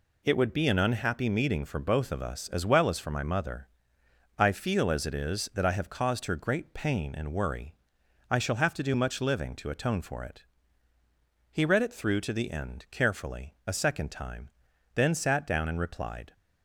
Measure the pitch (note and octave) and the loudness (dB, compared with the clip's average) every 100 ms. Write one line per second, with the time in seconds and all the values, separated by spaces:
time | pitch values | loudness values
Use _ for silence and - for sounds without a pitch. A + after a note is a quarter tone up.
0 | _ _ - B2+ A#2+ - D3+ F#2 G2+ A#2 | _ _ 2 4 4 4 4 6 4 4
1 | A#2+ A#2+ A#2+ G2+ C#3 E2+ C#2+ D#2 C#2+ B2+ | 0 0 2 2 2 0 -2 -4 2 2
2 | B2+ C#2 B1 C2+ - F2+ F#2+ D3 D3 E2+ | 2 -4 -4 -8 -4 -2 4 4 4 0
3 | - D2 D2 F#2+ D2 B1 - _ _ _ | -4 -2 0 -2 -2 -10 -12 _ _ _
4 | _ _ _ - G#2 G2 F3+ G3 G#2+ D2+ | _ _ _ 2 2 4 0 2 4 2
5 | D2+ C#2+ D2 G2 - G2 F#2 F#2 - - | 0 -4 -2 -4 -4 0 2 2 -4 -2
6 | B2+ B2 - E2 - D3+ - - D3+ A#2+ | -2 -2 -2 -4 -2 -2 -4 -6 -2 -2
7 | D2 C#2 D#2 E2+ F#2+ B1 C2+ _ _ _ | -2 -6 -4 -2 -2 -2 -10 _ _ _
8 | _ _ _ B2 - A#2 E3 - C3+ C3 | _ _ _ 0 0 2 0 0 0 2
9 | B2+ - C3 B2 C2 C2 D2 C#2+ - G2+ | 0 0 -2 -2 -4 -6 -8 -4 -2 -2
10 | - A#1+ B1 - _ _ _ _ _ _ | -4 -10 -10 -14 _ _ _ _ _ _
11 | _ _ _ _ _ - D#3 G3 A#3+ - | _ _ _ _ _ -2 2 4 2 -2
12 | A2 G2+ - A2 A#2 D#2 C2 B1 - - | 0 0 0 -4 -2 -4 -6 -10 -14 2
13 | A#2+ F#2+ C#2+ B1 C2 _ - F#2 D#3 - | 2 2 -8 -10 -12 _ -6 0 0 0
14 | D2 - B1+ A#1+ A#1 _ _ _ _ - | -6 -6 -10 -10 -14 _ _ _ _ 0
15 | C#3+ D#3+ C#3 C#3+ - D#2 D#2+ E2 E2+ - | 2 2 0 0 0 0 0 0 -2 -4
16 | B1 A#1 G#1+ _ _ _ | -8 -8 -14 _ _ _